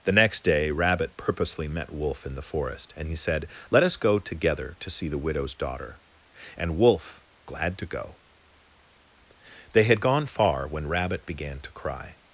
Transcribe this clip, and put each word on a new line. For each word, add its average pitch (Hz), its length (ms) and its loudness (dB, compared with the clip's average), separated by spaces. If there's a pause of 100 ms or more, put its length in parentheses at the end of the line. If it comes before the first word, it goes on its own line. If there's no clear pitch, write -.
The 98 80 2
next 107 300 4
day 76 300 4
Rabbit 85 460 0
purposely 82 500 -2
met 78 240 -6
Wolf 73 340 -4
in 67 100 -8
the 67 60 -8
forest, 67 560 -6
and 80 100 -6
he 82 80 -4
said, 78 320 -2 (220)
"Let 143 140 6
us 180 120 0
go 104 220 4
together 78 640 -2
to - 100 -8
see - 180 -2
the 73 100 -2
widow's 71 360 -4
daughter." 65 460 -8 (560)
And 82 220 -4
Wolf 107 480 4 (180)
glad 90 340 -4
to - 80 -8
go. - 300 -10 (1600)
They 110 120 8
had 110 160 6
gone 139 260 2
far 73 400 2
when 73 220 -6
Rabbit 90 380 -4
began 71 340 -8
to - 120 -16
cry. - 440 -10 (180)